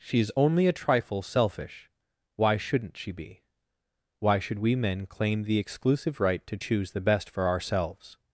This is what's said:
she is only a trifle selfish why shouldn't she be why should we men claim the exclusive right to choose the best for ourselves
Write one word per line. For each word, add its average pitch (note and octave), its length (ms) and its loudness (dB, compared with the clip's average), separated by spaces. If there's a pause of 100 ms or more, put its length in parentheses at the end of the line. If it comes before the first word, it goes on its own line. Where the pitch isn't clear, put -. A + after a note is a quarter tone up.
she - 160 0
is A2 140 0
only E3 360 2
a F3 40 2
trifle A2+ 500 0
selfish - 680 -4 (460)
why G#2+ 200 4
shouldn't A2 400 -4
she - 140 -10
be - 320 -14 (760)
why G2+ 200 2
should G#2 200 -6
we A2+ 160 2
men G2 320 -2
claim G#2+ 360 -2
the G#2+ 140 0
exclusive C#3 640 0
right F#2 260 2
to G#2 120 -6
choose G2+ 340 -2
the G2 100 -4
best G2+ 300 0
for F#2 160 -2
ourselves F2+ 680 -2 (160)